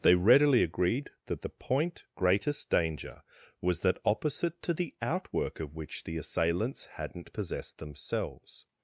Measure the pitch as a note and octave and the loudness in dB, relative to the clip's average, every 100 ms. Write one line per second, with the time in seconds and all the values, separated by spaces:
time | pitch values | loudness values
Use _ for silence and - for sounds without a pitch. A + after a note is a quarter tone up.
0 | F2 F2+ F#2+ C#3 D3 B2+ E2+ - F2+ B2 | 4 4 6 6 6 4 2 2 0 0
1 | C#3+ _ - E2+ - _ - C3+ E3+ - | -6 _ -6 -4 -4 _ -2 0 0 -6
2 | _ - F#2 G2+ - D3 - F#2 E2 D2+ | _ 0 2 2 0 -4 0 2 2 -4
3 | C#2 C#2 _ - - _ F2+ E2+ F#2 - | -10 -12 _ -20 -20 _ 0 2 0 2
4 | - G#2+ D3+ - E3+ - - D#3+ F3 _ | 0 0 -2 -2 -4 -4 -6 -2 -4 _
5 | A#2+ F3 - E2 C#2+ - D2+ D#2 D2+ - | -4 -4 -2 -2 -2 -4 -6 -6 -8 -8
6 | - E2 - - E2+ F2 A#2+ - - - | -6 -6 -4 0 0 2 -2 -6 -14 -8
7 | D2+ F2 E2 - F2+ D2 - - D#2 D2 | -6 -6 -8 -8 -4 -4 -6 -10 -10 -10
8 | - A2+ E2+ C2 - - - _ | -4 -4 -4 -8 -16 -18 -18 _